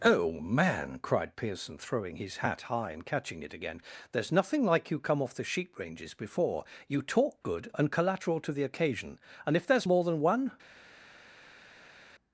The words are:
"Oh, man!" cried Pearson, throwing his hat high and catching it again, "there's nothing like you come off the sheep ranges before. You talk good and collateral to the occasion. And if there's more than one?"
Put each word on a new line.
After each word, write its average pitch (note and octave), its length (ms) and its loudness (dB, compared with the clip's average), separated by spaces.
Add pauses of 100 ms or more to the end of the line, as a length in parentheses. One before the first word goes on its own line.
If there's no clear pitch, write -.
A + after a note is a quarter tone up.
"Oh, G2 280 6
man!" E2 640 0
cried - 380 -2
Pearson, F#2 420 -6
throwing F#2+ 380 -4
his F#2+ 220 -8
hat A#2+ 260 -2
high A#2 260 -2
and D#2+ 160 -10
catching F#2 380 -6
it D2+ 100 -12
again, E2 300 -8 (300)
"there's A2+ 180 0
nothing G3 340 4
like E3 240 2
you D3+ 100 -2
come D3 220 2
off - 140 -4
the B2 80 -4
sheep - 340 -4
ranges E2 380 -10
before. G#2+ 480 -2 (240)
You C#3+ 160 -2
talk - 400 2
good E2+ 320 -4
and D3 160 2
collateral F3 480 0
to D#3 120 -4
the C#3+ 120 -2
occasion. C3 560 -2 (260)
And D3 100 2
if F3 120 2
there's B3+ 180 4
more F3+ 220 4
than E3 160 2
one?" A3+ 320 2 (1800)